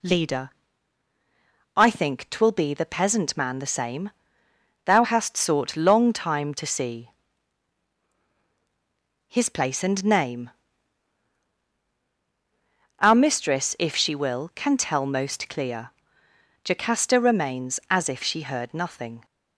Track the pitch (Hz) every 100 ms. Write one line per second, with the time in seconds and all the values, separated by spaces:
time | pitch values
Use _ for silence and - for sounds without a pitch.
0 | 180 180 156 131 131 _ _ _ _ _
1 | _ _ _ _ _ _ _ - 233 -
2 | 147 127 - - 220 190 147 143 165 -
3 | 196 220 156 - 127 131 139 - 120 131
4 | 202 _ _ _ _ _ _ _ - 208
5 | 233 233 - - - 147 123 156 170 214
6 | 240 220 170 147 147 143 147 - 123 117
7 | 117 _ _ _ _ _ _ _ _ _
8 | _ _ _ _ _ _ _ _ _ _
9 | _ _ _ 240 233 - 131 131 185 196
10 | 196 202 131 120 120 _ _ _ _ _
11 | _ _ _ _ _ _ _ _ _ _
12 | _ _ _ _ _ _ _ _ _ _
13 | 208 233 294 - - 135 - - 165 -
14 | - 147 139 123 160 - 285 269 - 147
15 | 139 135 139 - - - 127 113 117 _
16 | _ _ _ _ _ _ - 185 - 233
17 | - 247 240 220 139 127 127 - _ 185
18 | 160 127 - 160 139 131 123 160 175 -
19 | 117 117 _ _ _